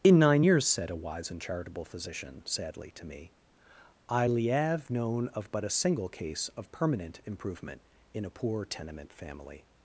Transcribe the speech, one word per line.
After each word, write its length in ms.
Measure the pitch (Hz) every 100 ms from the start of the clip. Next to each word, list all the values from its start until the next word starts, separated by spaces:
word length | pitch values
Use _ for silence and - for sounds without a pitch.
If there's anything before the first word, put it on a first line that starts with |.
"In 160 | 196 175
nine 260 | 151 147
years," 240 | 170 165 -
said 240 | - 85
a 60 | 85
wise 340 | 82 80 85
and 100 | 85
charitable 440 | - 90 82 85
physician, 580 | 80 90 87 82 69 67
sadly, 460 | - - 82 78 76
to 120 | -
me," 280 | 82 73 82 _ _ _ _ - - _ -
I 200 | 120 123
liave 640 | 120 117 135 156 165 -
known 380 | 120 117 120 123
of 220 | 113 101
but 140 | 107
a 60 | 101
single 380 | - 180 147 92
case 400 | - 80 78 -
of 220 | - 104
permanent 480 | - 160 120 82 -
improvement 580 | - 101 101 87 - 69 _ _ _
in 100 | 110
a 60 | 95
poor 340 | - 120 110
tenement 480 | 98 - 80 76 73
family." 540 | - 80 71 71 71 _ _